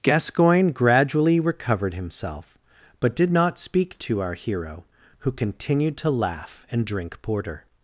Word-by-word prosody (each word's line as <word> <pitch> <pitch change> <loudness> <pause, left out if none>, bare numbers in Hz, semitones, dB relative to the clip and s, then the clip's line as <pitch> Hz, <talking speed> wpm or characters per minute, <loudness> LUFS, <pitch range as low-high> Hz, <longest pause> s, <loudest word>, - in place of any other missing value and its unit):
Gascoigne 175 +3 +5
gradually 140 +6 +4
recovered 115 - -1
himself, 90 -2 -8 0.4
but 120 -2 +1
did 175 0 +2
not 170 0 +2
speak 185 +1 -1
to 110 -6 -2
our 90 -2 -4
hero, 85 -3 -7 0.3
who 135 - -2
continued 140 +6 -2
to 155 - 0
laugh 100 - -4
and 120 -1 -1
drink 100 -5 -7
porter. 105 -2 -6
125 Hz, 140 wpm, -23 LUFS, 100-165 Hz, 0.4 s, Gascoigne